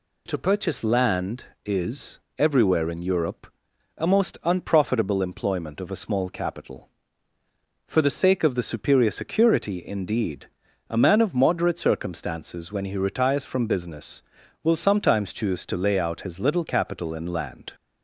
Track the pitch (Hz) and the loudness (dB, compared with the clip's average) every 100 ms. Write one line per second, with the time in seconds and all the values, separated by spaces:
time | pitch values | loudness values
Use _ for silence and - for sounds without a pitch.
0 | _ _ - 143 180 202 - - 110 120 | _ _ -6 -2 0 0 0 -2 2 2
1 | 123 92 92 123 - _ - 98 87 143 | 4 2 -2 -8 -12 _ -4 -2 -2 -6
2 | - - _ - 151 143 101 87 82 85 | -10 -12 _ -2 2 4 4 2 0 -4
3 | 90 90 82 - - _ _ _ _ - | -2 0 -2 -6 -20 _ _ _ _ -4
4 | 170 196 190 - 165 180 - 160 143 113 | 2 2 0 -2 -2 -2 2 2 4 0
5 | 98 98 92 - 104 92 80 73 87 95 | 0 0 -2 -2 -2 -2 -6 -8 -8 -8
6 | - 101 92 - 87 - - 65 - _ | -2 -2 -2 -4 -6 -6 -14 -16 -16 _
7 | _ _ _ _ _ _ _ _ _ 160 | _ _ _ _ _ _ _ _ _ 2
8 | 143 - 185 190 156 123 - 113 - 139 | 2 2 2 4 2 2 -2 -2 2 4
9 | 113 - 107 - 233 143 - 92 - 98 | 4 0 -4 2 4 4 0 -6 -6 -6
10 | 92 117 98 69 - _ _ _ _ 113 | -2 -2 -2 -4 -14 _ _ _ _ 2
11 | 135 214 220 131 139 170 175 165 131 104 | 4 4 2 2 2 2 0 2 0 0
12 | 104 85 98 82 - 87 82 101 98 98 | -2 -4 -4 -4 -6 -8 -6 -6 -4 -2
13 | 98 - 127 143 - 131 110 98 87 73 | -2 0 0 0 -2 -2 0 0 -2 -8
14 | - - _ _ - _ 160 160 202 202 | -8 -10 _ _ -20 _ 0 2 2 4
15 | 170 110 101 - 101 90 - 92 101 98 | 4 2 0 -2 -2 -2 -2 -2 0 2
16 | 85 85 92 85 117 165 165 117 92 - | 0 -4 -8 -2 -2 0 -2 -2 -2 -4
17 | 82 80 85 85 69 60 - - _ _ | -4 -4 -2 -4 -4 -10 -18 -20 _ _